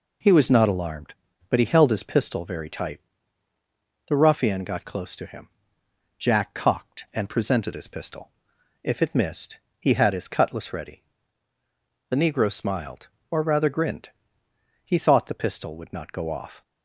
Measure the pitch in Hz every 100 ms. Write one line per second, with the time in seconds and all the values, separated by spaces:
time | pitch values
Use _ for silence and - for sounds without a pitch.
0 | _ _ 202 170 127 123 110 92 85 76
1 | 78 - _ _ _ 123 113 165 143 107
2 | - 147 - 90 87 85 78 - 85 76
3 | _ _ _ _ _ _ _ _ _ _
4 | _ 143 156 151 113 95 92 90 - 95
5 | 90 - 85 69 - _ _ _ _ _
6 | _ _ 123 107 104 - 143 85 _ -
7 | - 113 98 - 107 123 - 78 - 80
8 | - - - _ _ _ _ _ - -
9 | 160 139 87 - - - _ _ 143 113
10 | 110 95 - - 127 117 - 87 76 -
11 | _ _ _ _ _ _ _ _ _ _
12 | _ 131 165 139 104 - 101 92 71 64
13 | - _ _ 160 156 151 151 143 156 78
14 | - _ _ _ _ _ _ _ _ 170
15 | - 131 - - 107 - 85 78 82 85
16 | 76 - 80 73 69 - _ _